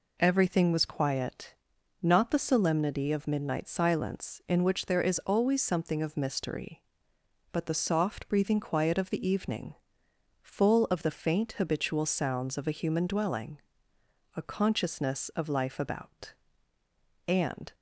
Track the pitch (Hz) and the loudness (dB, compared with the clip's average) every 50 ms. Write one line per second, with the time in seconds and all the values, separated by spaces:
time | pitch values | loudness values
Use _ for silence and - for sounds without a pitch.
0 | _ _ _ _ 185 180 180 190 190 180 - 185 180 175 165 165 - - - - | _ _ _ _ 2 4 6 4 2 4 4 4 4 4 4 2 0 -2 0 0
1 | 151 147 139 135 127 - - - - - - _ _ _ _ _ _ _ _ _ | 0 2 2 0 -2 -4 -6 -10 -20 -20 -20 _ _ _ _ _ _ _ _ _
2 | - 170 175 185 233 - - 277 - - 269 233 196 165 156 156 151 147 143 139 | 2 4 4 4 4 4 0 0 2 2 2 4 4 4 2 2 0 0 0 -2
3 | 139 143 151 147 - - 147 143 143 143 131 - - - - - 170 170 170 151 | -2 -2 -2 -2 -2 -2 -2 -2 -2 -2 -4 -4 -6 -8 -4 0 2 2 2 0
4 | 127 95 - - - - - - _ - 180 175 180 185 185 - - - 180 180 | -2 -4 -6 -10 -12 -16 -16 -18 _ 0 2 4 4 2 2 0 -2 0 0 2
5 | - 185 180 - - - 202 220 240 262 277 269 - - 180 170 160 - 160 151 | 2 2 0 -2 -2 0 0 2 2 2 0 0 0 0 -2 -2 0 -2 -2 -2
6 | 160 151 - 151 139 135 - - - - - - - - 156 - _ _ _ _ | -2 -2 -2 -2 -2 -2 -4 -6 -6 -6 -6 -8 -8 -10 -14 -18 _ _ _ _
7 | _ _ _ _ _ _ _ _ _ _ - 170 - - 160 - - - 170 160 | _ _ _ _ _ _ _ _ _ _ -4 -4 -2 -2 -4 -4 -2 0 2 2
8 | 175 208 - - - _ 202 202 196 - 214 214 - - - 156 156 160 170 190 | 2 0 -2 -10 -6 _ 0 0 2 2 0 -2 0 -2 0 0 2 2 2 0
9 | 185 - - 240 247 185 190 190 - - 113 - - - - _ _ _ _ _ | -2 -2 -4 -2 0 0 -2 -2 -2 -6 -6 -6 -8 -12 -14 _ _ _ _ _
10 | _ _ _ _ _ _ _ _ _ - - - 202 208 226 233 226 - 180 165 | _ _ _ _ _ _ _ _ _ -20 0 2 4 6 6 4 4 2 0 0
11 | - 170 - - - 160 160 196 226 - - - 190 151 160 151 - - 160 151 | 0 -4 -4 0 -2 0 0 0 -2 -4 -2 -4 -2 0 0 -2 -2 -2 -2 -2
12 | 156 151 - - 147 135 131 127 127 131 - 143 139 160 151 - - 160 160 165 | -2 -2 -2 -2 -2 -2 -2 -2 -4 -4 -6 -4 -4 -4 -4 -2 -2 0 0 0
13 | 180 175 190 208 214 190 131 110 113 - 151 - _ _ _ _ _ _ _ _ | 0 0 0 -2 -2 -2 -2 -4 -6 -8 -14 -16 _ _ _ _ _ _ _ _
14 | _ _ _ _ _ _ _ - - - - - 208 220 214 - - 165 - - | _ _ _ _ _ _ _ -10 -10 -10 -2 0 0 2 2 0 -2 -4 -4 -4
15 | 147 135 135 - - - _ - 151 156 143 135 131 131 - - 139 - - - | -4 -4 -2 -4 -8 -8 _ -6 -4 -2 -2 -2 -2 -2 -4 -6 -6 -6 -6 -10
16 | - _ _ _ - - - _ _ _ _ _ _ _ _ _ _ _ _ _ | -10 _ _ _ -18 -18 -18 _ _ _ _ _ _ _ _ _ _ _ _ _
17 | _ _ _ _ _ - 180 190 170 131 - - - - _ _ | _ _ _ _ _ 0 0 2 2 0 -4 -8 -14 -16 _ _